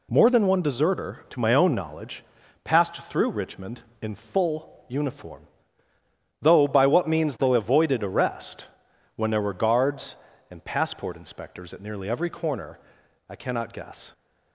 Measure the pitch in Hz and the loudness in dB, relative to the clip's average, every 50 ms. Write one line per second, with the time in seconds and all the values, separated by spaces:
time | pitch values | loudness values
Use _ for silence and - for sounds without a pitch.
0 | _ - 117 135 180 247 233 233 208 185 190 190 160 151 123 120 147 180 190 107 | _ 2 4 6 6 6 6 4 4 4 2 2 2 -2 0 2 0 0 0 -2
1 | 82 87 113 - - - - 123 117 110 120 139 175 180 135 101 85 78 76 80 | -4 -8 -10 -10 -16 -12 -4 0 2 4 4 4 4 4 2 0 -4 -6 -10 -12
2 | 107 123 - - _ _ _ _ _ - _ _ _ - 160 165 170 - - - | -12 -12 -14 -16 _ _ _ _ _ -20 _ _ _ 2 4 4 4 2 -4 -16
3 | - - - 156 226 262 151 107 95 - - - 95 95 120 - - - _ _ | -16 -4 0 0 0 0 0 -4 -4 -4 -8 -10 -10 -10 -10 -12 -16 -20 _ _
4 | - 107 104 - - - - 190 180 165 151 156 - - - - _ _ 120 139 | -8 -8 -8 -8 -14 -4 0 0 0 0 -2 -6 -8 -14 -20 -20 _ _ -4 -2
5 | 151 135 - - - 82 76 71 76 _ _ _ _ _ _ _ _ _ _ _ | -2 -4 -6 -8 -16 -16 -16 -16 -18 _ _ _ _ _ _ _ _ _ _ _
6 | _ _ _ _ _ _ _ _ 117 151 175 156 143 143 135 139 135 139 143 175 | _ _ _ _ _ _ _ _ 4 6 6 6 4 6 6 4 6 6 4 4
7 | - 156 160 160 160 151 127 - 139 131 127 117 104 117 127 151 165 151 135 113 | 4 2 0 0 0 0 0 0 2 4 4 2 2 2 2 2 4 2 0 0
8 | 107 95 95 120 170 - - - - - - - - - _ _ _ _ _ _ | 0 0 2 2 0 0 -2 -8 -14 -14 -14 -16 -18 -20 _ _ _ _ _ _
9 | _ _ _ - 110 110 110 107 104 101 95 92 110 110 117 123 131 143 143 135 | _ _ _ -2 -2 0 0 0 0 -2 -2 0 2 2 4 2 2 0 -2 -4
10 | - - - - - - - _ _ _ 90 85 _ - - 139 156 - - - | -12 -14 -16 -20 -20 -20 -20 _ _ _ -18 -14 _ -6 -4 -4 -4 -4 -4 -8
11 | - 92 85 85 82 - - - 82 80 _ - 90 87 - - 98 107 107 101 | -8 -8 -8 -8 -14 -16 -12 -14 -14 -12 _ -14 -12 -12 -12 -12 -10 -8 -8 -6
12 | 95 98 117 127 170 170 - - - 160 135 101 80 73 87 - _ - _ _ | -4 -4 -2 -2 -4 -6 -6 -6 -4 -4 -4 -4 -6 -12 -14 -18 _ -20 _ _
13 | _ _ _ _ _ - 98 - - 131 123 117 117 101 - 101 80 - - - | _ _ _ _ _ -16 -16 -10 -8 -4 -4 -4 -6 -6 -10 -12 -12 -12 -14 -16
14 | - - - _ _ _ _ _ _ _ | -16 -18 -18 _ _ _ _ _ _ _